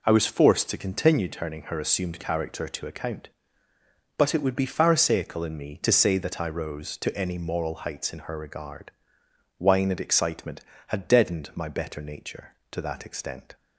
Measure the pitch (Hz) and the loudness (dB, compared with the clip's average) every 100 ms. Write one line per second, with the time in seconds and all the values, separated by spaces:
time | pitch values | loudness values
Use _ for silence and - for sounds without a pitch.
0 | - 110 - - 143 95 - 92 95 95 | 6 4 4 6 6 6 -2 -6 -6 2
1 | 165 151 90 - 82 80 - 80 76 - | 4 4 0 -4 -6 -6 -6 -4 -2 -2
2 | 90 82 - 80 71 - 80 - 76 - | -2 -6 -4 -2 -4 -6 -8 -6 -10 -8
3 | 123 90 - _ _ _ _ _ _ _ | -8 -8 -12 _ _ _ _ _ _ _
4 | _ - 143 151 135 120 135 - 165 165 | _ 0 2 2 0 0 -4 2 4 4
5 | - 104 85 82 82 78 71 76 - - | 4 2 2 -4 -4 -4 -8 -2 2 4
6 | 104 95 87 - 82 80 78 73 78 - | 4 4 0 -4 -4 -2 -4 -6 -10 -4
7 | - - 92 87 85 85 80 80 82 73 | -4 -2 -4 -2 -2 -2 -2 -4 -8 -6
8 | - 80 - 80 76 78 73 71 - _ | -8 -8 -8 -8 -8 -10 -10 -12 -16 _
9 | _ _ _ _ _ _ 92 95 95 92 | _ _ _ _ _ _ 4 6 4 0
10 | - - 85 80 76 71 _ - - 101 | 0 0 0 -2 -10 -12 _ -20 -6 -6
11 | 92 120 101 82 73 - 78 73 78 - | 6 6 6 -2 -6 -6 -4 -4 -6 -8
12 | 73 73 - - - _ _ - 73 67 | -10 -10 -12 -16 -20 _ _ -6 -6 -6
13 | - - - 65 _ - _ | -10 -10 -8 -10 _ -20 _